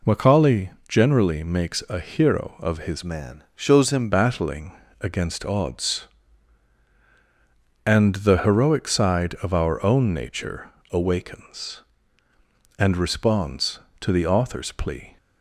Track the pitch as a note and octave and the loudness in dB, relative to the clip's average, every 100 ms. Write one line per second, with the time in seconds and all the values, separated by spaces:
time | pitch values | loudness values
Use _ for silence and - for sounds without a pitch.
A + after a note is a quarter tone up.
0 | - G#2 C3 D3+ D3+ A2 F#2 - - - | 0 2 4 6 4 2 -4 -12 -2 2
1 | B2 C3+ F#2 D2+ D#2+ F2+ E2+ - - F2+ | 4 4 2 0 -4 -2 -2 -6 -8 -10
2 | - - D#3 F2+ - - E2 E2 - D#2 | -8 0 2 2 -4 -6 -6 -4 -6 -8
3 | F2 D#2+ C2 C#2 _ - - C#3+ C3 C#3 | -8 -10 -10 -18 _ -8 4 4 6 -2
4 | A2+ G2 A#2+ - D#2+ C#2+ D#2 - _ _ | 0 2 2 0 -6 -6 -14 -18 _ _
5 | F#2 F#2+ E2+ - - G2+ D2+ A#1+ - - | -6 -4 -4 -6 -6 -4 -4 -6 -6 -6
6 | - _ _ _ _ _ _ _ _ _ | -10 _ _ _ _ _ _ _ _ _
7 | _ _ _ _ _ _ _ _ - G#2+ | _ _ _ _ _ _ _ _ 2 4
8 | G#2 G2 G#2 F#2 G#2+ G2+ C#3+ D3+ - - | 4 2 2 4 4 2 2 0 -2 0
9 | G2 F2 F2 - F2+ F2+ E2 - G2 C3+ | 2 2 -2 -6 -2 0 0 0 2 2
10 | A#2+ D#2+ A#1+ - - - - _ _ F2+ | 2 -2 -6 -10 -10 -12 -16 _ _ -2
11 | F2+ F2+ - - - - - - _ _ | 0 -2 -4 -20 -20 -16 -16 -16 _ _
12 | _ _ _ _ _ _ _ - G2 F2 | _ _ _ _ _ _ _ -2 0 2
13 | F2+ - A2+ G#2+ D2+ B1 - - _ _ | -2 0 0 0 -4 -6 -6 -8 _ _
14 | - F2+ E2 G2 B2 - - - - B1+ | -2 0 2 0 0 -6 -10 -6 -6 -6
15 | - _ _ _ | -14 _ _ _